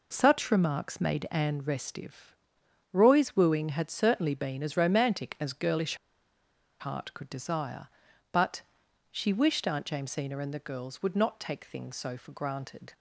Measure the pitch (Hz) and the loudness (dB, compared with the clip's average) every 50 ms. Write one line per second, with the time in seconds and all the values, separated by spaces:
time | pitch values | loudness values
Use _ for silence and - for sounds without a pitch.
0 | _ _ - - - 277 294 - - - 220 190 175 156 143 139 - - - - | _ _ -2 6 6 6 6 6 2 2 4 4 4 2 0 -2 -4 -8 -6 -2
1 | 170 156 151 147 - - - 160 151 151 147 143 135 147 143 131 - - - - | -2 0 0 -2 -4 -4 -2 -2 0 0 -2 -2 -2 -4 -4 -4 -6 -10 -10 -10
2 | 139 139 - - - - _ _ _ _ _ _ _ _ _ _ _ _ - 180 | -12 -12 -16 -18 -20 -20 _ _ _ _ _ _ _ _ _ _ _ _ 4 6
3 | 214 247 277 302 277 - - 196 180 165 156 156 156 156 139 165 196 - - - | 8 8 8 8 4 2 4 4 4 4 4 2 -2 -2 -2 -2 -4 -4 -2 0
4 | - 220 240 - 185 151 143 135 139 135 131 131 147 151 - 175 170 175 190 214 | 2 2 2 2 0 -2 -2 -2 -4 -6 -4 -6 -6 -4 0 2 2 4 4 4
5 | 247 254 196 - 127 - - _ 151 135 127 _ 180 170 165 160 165 151 - - | 4 2 0 -2 -4 -10 -6 _ -6 -6 -6 _ -2 0 0 0 -2 -4 -6 -10
6 | _ _ _ _ _ _ _ _ _ _ _ _ _ _ _ _ - 139 135 135 | _ _ _ _ _ _ _ _ _ _ _ _ _ _ _ _ -8 -8 -8 -6
7 | - - _ - 139 135 - 127 - - 170 160 147 123 - - - - _ _ | -8 -10 _ -14 -12 -10 -10 -10 -6 -4 -4 -4 -4 -6 -8 -12 -14 -18 _ _
8 | _ _ _ _ _ _ - 175 180 - - - - _ _ _ _ _ _ _ | _ _ _ _ _ _ 2 2 2 2 0 -14 -16 _ _ _ _ _ _ _
9 | _ _ - - - 214 190 208 285 320 - - - 190 151 143 - - 156 143 | _ _ -12 -2 -2 0 2 4 2 2 2 2 -2 -2 -2 -2 -4 -4 -6 -6
10 | 135 131 - - 139 139 139 139 143 143 143 147 _ - 135 127 123 131 131 - | -6 -6 -6 -6 -4 -4 -4 -6 -6 -6 -6 -8 _ -8 -8 -8 -8 -10 -8 -4
11 | - 190 170 196 214 220 - _ - - 147 - - - - - 127 123 123 - | -4 -2 2 2 0 0 0 _ -8 -8 -8 -8 -8 -12 -10 -10 -10 -10 -12 -8
12 | - 131 127 123 - - 139 - 147 139 135 135 131 - - - - - - _ | -8 -8 -8 -8 -12 -16 -8 -6 -4 -4 -4 -6 -8 -10 -14 -16 -18 -18 -20 _